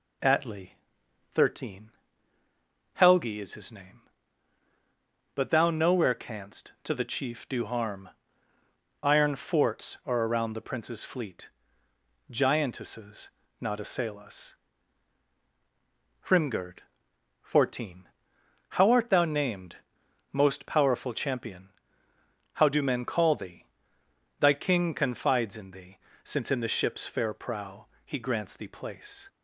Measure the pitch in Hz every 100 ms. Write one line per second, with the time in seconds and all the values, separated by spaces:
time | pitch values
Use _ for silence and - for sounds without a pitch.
0 | _ _ - - 123 101 92 _ _ _
1 | _ _ _ - 139 - 120 95 107 _
2 | _ _ _ _ _ _ _ _ _ -
3 | 180 185 120 104 98 107 - 104 92 120
4 | _ _ _ _ _ _ _ _ _ _
5 | _ _ _ - 131 156 170 160 165 185
6 | 143 123 - 107 98 - - _ - 127
7 | 120 - 127 117 - 127 110 120 110 98
8 | 95 _ _ _ _ _ _ _ _ _
9 | 143 151 147 139 - 160 127 - - -
10 | - 123 113 117 113 110 - 127 - 113
11 | - 131 104 90 - _ _ _ _ _
12 | _ _ - 117 131 151 139 - 101 -
13 | 101 104 - _ _ _ 117 104 101 -
14 | 113 104 104 - - - _ _ _ _
15 | _ _ _ _ _ _ _ _ _ _
16 | _ _ - 180 147 110 90 - _ _
17 | _ _ _ _ - 156 127 - 107 87
18 | - _ _ _ _ _ _ - 196 247
19 | 233 180 170 147 139 98 92 - _ _
20 | _ _ _ 135 143 - - 156 139 123
21 | 127 113 143 127 113 92 95 _ _ _
22 | _ _ _ _ _ - 151 143 139 123
23 | 120 - 165 135 92 90 _ _ _ _
24 | _ _ _ _ 147 143 - 180 175 -
25 | 135 120 147 127 110 110 95 92 92 -
26 | _ - - 147 117 127 117 - 123 -
27 | - - 110 - - 107 98 98 - _
28 | _ 135 117 113 101 - 104 - 120 98
29 | - - - _